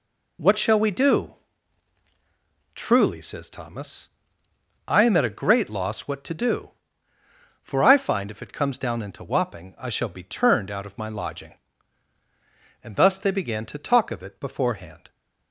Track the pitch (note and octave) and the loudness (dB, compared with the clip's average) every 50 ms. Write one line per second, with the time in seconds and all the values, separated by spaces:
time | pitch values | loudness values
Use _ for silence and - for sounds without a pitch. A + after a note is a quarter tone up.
0 | _ _ _ _ _ _ _ - C3 F3 G#3 - - - A3 G#3+ A3 G#3+ F3+ - | _ _ _ _ _ _ _ 2 2 2 4 4 2 2 4 4 4 0 0 2
1 | C4 C#4+ A#3 A#2+ E2+ D2+ - _ _ _ _ _ _ _ _ _ _ _ _ _ | 2 4 4 2 0 -4 -14 _ _ _ _ _ _ _ _ _ _ _ _ _
2 | _ _ _ _ _ _ _ _ _ _ _ _ _ _ _ - - - A#3 C4 | _ _ _ _ _ _ _ _ _ _ _ _ _ _ _ -16 0 2 4 4
3 | A3+ A#2 F2 D#2+ D#2+ - - E2+ D#2+ - - - E2 E2 F2 A#2+ D3 - - - | 4 2 0 -6 -10 -10 -10 -12 -12 -12 -14 -14 -14 -12 -12 -12 -10 -10 -12 -14
4 | - _ _ _ _ _ _ _ _ _ _ _ _ _ _ _ _ - C#3 F3 | -16 _ _ _ _ _ _ _ _ _ _ _ _ _ _ _ _ 2 4 4
5 | A3+ A#3+ G#3 D#3+ C3 A2 G2+ - C#3 D#3 A3+ B3+ F3 - A2 G2+ F#2 G2 A2+ - | 6 6 6 4 2 2 -2 -2 2 4 4 4 2 -2 -2 -2 -2 -2 -2 -4
6 | - - C#3 C#3 _ - E3 D#3+ A#3+ B3 F3+ F#2 - - _ _ _ _ _ _ | -6 -6 -6 -6 _ -10 -6 -2 0 0 0 -2 -4 -12 _ _ _ _ _ _
7 | _ _ _ _ _ _ _ _ _ _ _ _ _ - - C3+ C#3+ G#3 C#4 C4+ | _ _ _ _ _ _ _ _ _ _ _ _ _ -2 0 4 6 6 6 4
8 | - - A#2+ G2+ G2 G2 G#2 - A2+ - - - D3 C#3 C3 - - B2 A#2+ A#2 | 4 0 -2 0 -2 -6 -8 -10 -12 -14 -4 -2 -2 -2 -2 -2 -2 -2 -2 -2
9 | G#2+ G2+ - - F2 F2 A#2+ D#3+ F3+ F3 - E2+ F2 F#2+ - - - B2 - - | -4 -6 -8 -12 -6 -2 0 0 0 -2 -6 -14 -14 -16 -14 -10 -8 -6 -4 -2
10 | A#2+ G#2 F2 F#2 F2 _ - - - B3 G3 A#2+ G2 F2+ G2+ G2+ G2 G2+ - - | -4 -4 -4 -10 -12 _ -4 2 4 4 4 2 0 -4 -6 -6 -8 -8 -8 -8
11 | A2 A2 G#2+ G#2 F2+ E2 D2+ - D#2+ D#2+ - _ _ _ _ _ _ _ _ _ | -6 -6 -4 -4 -4 -4 -6 -8 -16 -18 -20 _ _ _ _ _ _ _ _ _
12 | _ _ _ _ _ _ _ _ _ _ _ _ _ _ _ _ - A#2+ G2+ C#3 | _ _ _ _ _ _ _ _ _ _ _ _ _ _ _ _ -14 -8 2 4
13 | D#3 F#3+ F#3 - - G3 F#3+ G3 E3 A#2+ A2 G#2+ A2 - - D3 - - B3 A#3+ | 4 4 4 2 -2 0 0 0 -2 -2 -4 -4 -4 -6 -10 -12 0 4 4 4
14 | - - A2 - F2+ G2 _ _ - C3 - - C3 B2 A2+ G2 F2+ D#2 D#2 - | 4 2 -8 -8 -8 -14 _ _ -10 -8 -2 0 0 0 0 -4 -10 -16 -18 -20
15 | _ - _ _ _ _ _ _ _ _ | _ -20 _ _ _ _ _ _ _ _